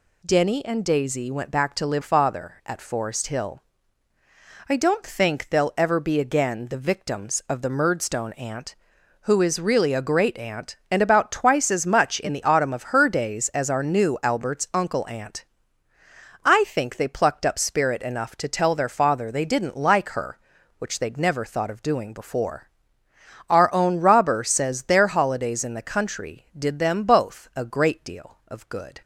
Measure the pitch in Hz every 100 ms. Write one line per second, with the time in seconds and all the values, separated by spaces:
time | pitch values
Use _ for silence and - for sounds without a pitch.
0 | _ _ 170 180 180 262 - 226 180 151
1 | 135 131 123 139 139 143 143 - 147 147
2 | - 156 135 87 87 - - 117 - 120
3 | 110 110 - 139 101 - _ _ _ _
4 | _ _ _ _ - - - 277 330 427
5 | - - 185 147 - 151 143 - 165 165
6 | 156 151 131 151 135 113 120 131 139 190
7 | - 107 101 - - 135 127 135 160 175
8 | - 131 113 - 117 110 - - _ _
9 | _ _ - 208 175 165 175 240 156 135
10 | 135 156 208 - 117 110 - - _ 185
11 | 202 214 - - 247 285 - 185 165 220
12 | 147 - - 143 - 156 143 123 - 269
13 | 285 165 110 107 - 143 139 135 143 190
14 | 185 120 120 120 123 139 - 185 180 139
15 | - 117 104 - _ _ _ _ _ _
16 | _ - - - - 392 415 - 123 -
17 | 139 - 151 - 151 - - - 135 120
18 | 127 123 113 - 147 - 165 156 127 -
19 | 147 135 113 131 160 262 170 - 151 202
20 | - - 64 - _ _ _ _ 117 -
21 | 117 120 175 135 113 123 107 107 151 143
22 | 107 110 - 131 98 76 _ _ _ _
23 | _ _ - - - 170 175 185 180 180
24 | 180 226 175 113 120 - 131 127 - 185
25 | 202 175 135 131 120 117 123 113 - -
26 | 107 - 85 98 _ 147 143 147 165 185
27 | 208 220 - - - - 120 135 156 -
28 | - 87 - _ _ 110 _ 101 71 -